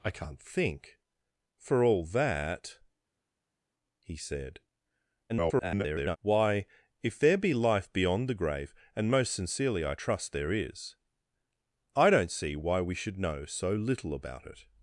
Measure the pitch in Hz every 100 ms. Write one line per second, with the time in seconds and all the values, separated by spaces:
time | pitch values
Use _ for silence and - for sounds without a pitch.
0 | 107 - 76 69 - - 147 71 - _
1 | _ _ _ _ _ _ - 127 120 98
2 | 82 113 143 73 76 90 - - _ _
3 | _ _ _ _ _ _ _ _ _ _
4 | - 78 - 71 67 - _ _ _ _
5 | _ _ _ 117 120 135 - 101 73 78
6 | 73 82 101 107 107 104 98 - _ _
7 | 135 - 147 190 196 127 117 104 - 98
8 | 92 95 127 107 80 71 71 - _ -
9 | 110 135 120 - 90 - 135 95 73 71
10 | - 101 - 71 73 107 80 - - -
11 | _ _ _ _ _ _ _ _ _ 131
12 | 180 175 87 - 80 73 82 90 90 87
13 | 110 95 90 73 71 - 92 107 113 127
14 | 82 71 67 64 65 - - _